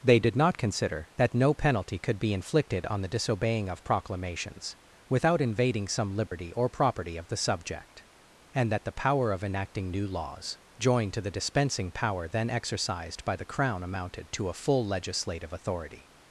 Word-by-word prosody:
They 120 -2 +10
did 115 +1 +3
not 160 +7 +5
consider, 85 -6 -1
that 120 -1 +4
no 135 +5 +6
penalty 115 -10 +1
could 110 +5 -1
be 105 +1 +1
inflicted 95 - +1
on 105 -1 -2
the 95 - -3
disobeying 115 -2 0
of 90 - -8
proclamations, 90 -2 -3 0.3
without 160 +6 +5
invading 120 -4 +2
some 100 -2 0
liberty 95 -5 -4
or 125 +1 +2
property 110 - 0
of 85 0 -11
the - - -4
subject; - - -2 0.5
and 125 -4 +2
that 105 - 0
the - - -7
power 135 -4 +3
of 95 -1 -3
enacting 95 -1 -4
new 100 +3 -2
laws, 90 -4 -6 0.2
joined 120 -5 +3
to - - -2
the 100 - -4
dispensing 100 -1 +1
power 90 -3 -1
then 115 +4 -1
exercised 120 -1 -2
by - - 0
the - - -9
crown, 90 - 0
amounted 90 0 -7
to - - -2
a - - -6
full 135 -4 +3
legislative 90 -3 -3
authority. - - -7
105 Hz, 175 wpm, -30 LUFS, 95-125 Hz, 0.5 s, They